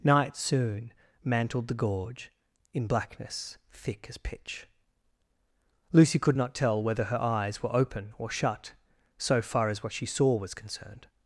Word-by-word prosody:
Night 145 -1 +5
soon 115 -6 -1 0.3
mantled 120 -1 0
the 130 - -2
gorge 115 0 -4 0.4
in - - -2
blackness - - -4
thick - - -9
as - - -11
pitch. - - -10 1.2
Lucy 165 0 +8
could 145 -3 +3
not 125 0 -1
tell 110 -6 +1
whether 110 0 0
her 120 0 -2
eyes 105 -3 -1
were 120 - -3
open 110 -5 0
or 115 - -6
shut, - - -2 0.4
so 130 -4 +2
far 115 -1 0
as 105 0 -4
what 115 - -6
she - - -4
saw 135 -4 +3
was 95 -3 -7
concerned. 105 +3 -12
115 Hz, 155 wpm, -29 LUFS, 110-130 Hz, 1.2 s, Lucy